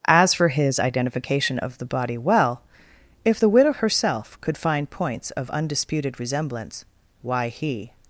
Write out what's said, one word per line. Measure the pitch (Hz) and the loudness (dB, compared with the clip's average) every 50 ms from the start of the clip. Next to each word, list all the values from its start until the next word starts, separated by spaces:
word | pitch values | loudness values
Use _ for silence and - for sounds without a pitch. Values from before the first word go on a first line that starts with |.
| - | 4
As | - 165 165 185 180 - | 6 6 6 6 4 4
for | - 175 165 | 2 2 2
his | 127 151 147 139 131 - | 2 2 2 2 2 2
identification | - 127 123 127 123 127 - 127 - - 139 143 - - 135 120 | 0 0 0 0 -2 0 -2 -6 -4 -2 -2 -2 0 -2 -4 -4
of | - 127 123 | -6 -6 -8
the | - 127 | -10 -8
body | 123 - 131 123 123 120 | -6 -4 -4 -4 -4 -6
well, | 117 117 160 220 220 147 120 123 - _ _ _ - - _ - _ _ _ _ _ _ | -4 0 2 2 4 4 2 0 -6 _ _ _ -20 -20 _ -20 _ _ _ _ _ _
if | 226 220 | 0 2
the | - 226 214 | 4 4 6
widow | 202 247 277 302 269 | 6 6 6 6 4
herself | - - 214 - - - 202 135 110 - - - _ | 0 -2 -2 0 0 0 0 -2 -2 -6 -12 -20 _
could | - - 151 | -6 -6 -4
find | - - 165 151 143 147 - | -2 -2 0 0 0 -2 -6
points | - - 180 143 113 - - - | -6 -6 -4 -4 -4 -6 -10 -10
of | - - 127 127 | -8 -8 -8 -6
undisputed | - 151 160 151 143 - - - 156 156 139 139 123 - | -4 -4 -4 -2 -4 -4 -4 -4 -4 -4 -2 -4 -6 -6
resemblance, | 123 117 139 147 160 139 123 117 104 - - - - _ _ _ _ _ _ _ | -6 -4 -4 -4 -4 -4 -6 -8 -10 -12 -14 -18 -20 _ _ _ _ _ _ _
why | - 120 127 123 120 117 | -6 -4 -2 -2 -2 -4
he? | - - 156 156 127 107 98 120 _ _ _ | -6 -6 -4 -4 -4 -6 -8 -14 _ _ _